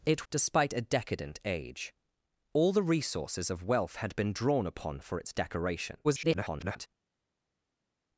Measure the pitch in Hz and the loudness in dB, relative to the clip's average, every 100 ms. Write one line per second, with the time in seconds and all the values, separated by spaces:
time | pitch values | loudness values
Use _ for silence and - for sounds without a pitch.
0 | - 156 - 147 - 165 143 - 117 135 | 2 0 0 0 4 4 2 -2 0 0
1 | - 104 73 73 104 85 62 64 - _ | 0 -4 -4 -6 -4 -4 -6 -12 -14 _
2 | _ _ _ _ _ 147 175 202 175 165 | _ _ _ _ _ 4 6 4 4 2
3 | - 85 69 - 90 90 90 123 90 - | 2 -2 -4 -2 -2 -2 2 2 0 -4
4 | 107 - 104 98 123 143 90 - 80 71 | -4 0 0 2 2 2 0 -4 -6 -6
5 | - 90 - - 85 87 90 85 - - | -6 -6 -4 -4 -2 0 -2 -2 -6 -2
6 | 151 143 165 156 - 76 - - - _ | 0 2 0 0 -2 -4 -6 -8 -14 _
7 | _ _ _ _ _ _ _ _ _ _ | _ _ _ _ _ _ _ _ _ _
8 | _ | _